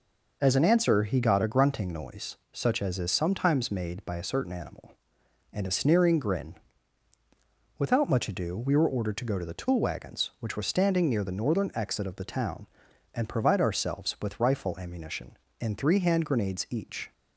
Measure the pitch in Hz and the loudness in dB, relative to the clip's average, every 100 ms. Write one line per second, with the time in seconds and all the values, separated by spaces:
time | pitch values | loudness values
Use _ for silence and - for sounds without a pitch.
0 | _ _ _ _ 139 131 170 233 143 104 | _ _ _ _ 2 4 4 4 4 2
1 | 107 127 120 98 107 131 139 - 92 80 | 2 2 4 4 4 4 2 0 -4 -4
2 | 65 - - - _ - 120 107 98 92 | -8 -10 -14 -14 _ -2 0 0 -2 -2
3 | 87 - 165 190 180 143 120 98 87 90 | -2 0 0 2 2 2 0 -2 -2 -6
4 | - 87 - 139 90 90 - - - _ | -6 -6 -2 -4 -4 -8 -10 -14 -20 _
5 | _ _ _ _ _ 104 95 - - 175 | _ _ _ _ _ -4 -2 0 4 4
6 | 175 165 120 87 73 - _ _ _ _ | 6 2 2 -2 -4 -14 _ _ _ _
7 | _ _ _ _ _ _ _ _ 143 254 | _ _ _ _ _ _ _ _ 2 2
8 | 262 127 - 95 87 92 123 147 160 131 | 4 2 0 -4 -4 -2 2 4 4 2
9 | 107 104 117 98 85 82 - 262 113 80 | -2 -2 -2 -2 -2 -4 0 2 2 -2
10 | - - - _ 113 - - - 196 185 | -8 -8 -8 _ -6 -4 -2 2 2 2
11 | 165 110 95 92 120 175 196 - 104 - | 2 2 0 0 2 2 0 -2 -4 -4
12 | 95 92 92 135 110 80 101 _ _ _ | -4 -6 -6 -2 -2 -4 -14 _ _ _
13 | _ - 117 117 123 190 127 - 90 82 | _ -6 -2 2 2 4 2 0 -4 -4
14 | 90 - 104 - 120 139 95 90 87 87 | -6 -4 -6 0 2 2 -2 -4 -8 -8
15 | 78 - - - _ _ 113 101 143 196 | -8 -10 -12 -20 _ _ -4 0 2 2
16 | 175 165 156 117 98 95 - 117 - - | 2 2 2 0 0 -4 -4 -6 -6 -12
17 | - _ _ | -12 _ _